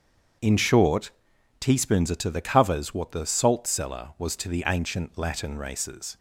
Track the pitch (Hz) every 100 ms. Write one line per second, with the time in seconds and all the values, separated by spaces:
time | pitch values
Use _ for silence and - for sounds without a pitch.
0 | _ _ _ _ 110 104 - 120 85 92
1 | - _ _ _ _ _ - 131 - 98
2 | 85 85 95 82 - 139 107 76 71 95
3 | 85 85 80 - 120 120 - - 69 64
4 | 64 - 85 - 92 87 80 90 80 95
5 | 82 - 82 78 78 73 69 65 - 67
6 | - -